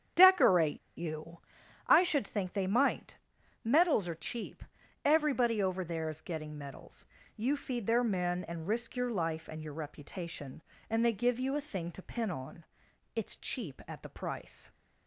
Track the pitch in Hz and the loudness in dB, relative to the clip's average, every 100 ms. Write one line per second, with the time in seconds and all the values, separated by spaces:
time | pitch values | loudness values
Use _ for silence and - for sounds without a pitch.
0 | _ - 370 370 247 180 156 - _ - | _ 8 8 8 4 6 2 0 _ -6
1 | 165 156 170 175 _ - - - - 311 | -4 -4 -8 -16 _ -20 -20 -20 4 4
2 | 359 285 208 208 185 208 185 220 269 156 | 6 0 0 -4 -2 -2 2 4 2 0
3 | - - _ _ _ _ 220 285 349 254 | -10 -20 _ _ _ _ 2 4 4 2
4 | 175 160 - 240 180 - - _ _ _ | 0 -6 -6 -6 -8 -10 -16 _ _ _
5 | 277 311 294 233 240 220 190 180 165 165 | 2 4 4 2 2 2 0 0 -2 -2
6 | 160 151 - 160 151 151 143 110 - - | -2 -4 -4 -4 -4 -6 -8 -8 -14 -16
7 | - - - - 233 294 - 240 196 233 | -20 -20 -20 -4 -2 -2 -2 -2 2 2
8 | 240 185 180 180 - 170 160 233 - 247 | 2 2 0 -2 -4 -6 -2 -2 -2 -4
9 | 247 214 165 160 - 160 156 147 151 - | -2 0 0 -2 -6 -8 -6 -6 -8 -8
10 | 143 - 170 - 139 147 _ - _ 226 | -10 -6 -6 -6 -8 -10 _ -20 _ 2
11 | 233 202 240 233 262 285 - 185 170 175 | 2 4 0 2 0 -2 -2 -4 -4 -8
12 | - - 220 147 131 165 - _ _ _ | -8 -4 -2 -2 -6 -12 -18 _ _ _
13 | _ - 214 - - - 185 - - 151 | _ -6 -6 -8 -6 -4 -6 -8 -10 -10
14 | - - 175 135 - - - _ _ _ | -10 -6 -6 -6 -8 -12 -14 _ _ _